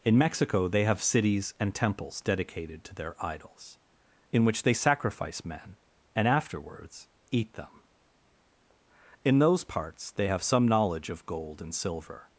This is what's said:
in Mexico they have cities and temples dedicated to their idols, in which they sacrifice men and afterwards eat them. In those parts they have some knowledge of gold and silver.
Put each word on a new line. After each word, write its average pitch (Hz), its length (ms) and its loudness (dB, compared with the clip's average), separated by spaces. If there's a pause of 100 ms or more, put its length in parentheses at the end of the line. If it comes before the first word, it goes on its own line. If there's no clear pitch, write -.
in 113 140 6
Mexico 135 500 2
they 104 180 2
have 110 180 0
cities 104 560 0
and 101 160 -2
temples 95 460 -4
dedicated 82 640 -6
to - 120 -18
their 82 280 -10
idols, - 540 -12 (540)
in 113 140 4
which 110 180 2
they 123 100 4
sacrifice - 720 -2
men 82 300 -12 (400)
and 110 120 2
afterwards - 800 -4 (220)
eat 117 260 -2
them. - 280 -16 (1400)
In 135 160 6
those 170 260 4
parts - 460 -8
they 101 160 -2
have 95 160 0
some 123 260 4
knowledge 101 400 2
of - 180 -10
gold 80 340 -8
and 82 120 -10
silver. - 640 -8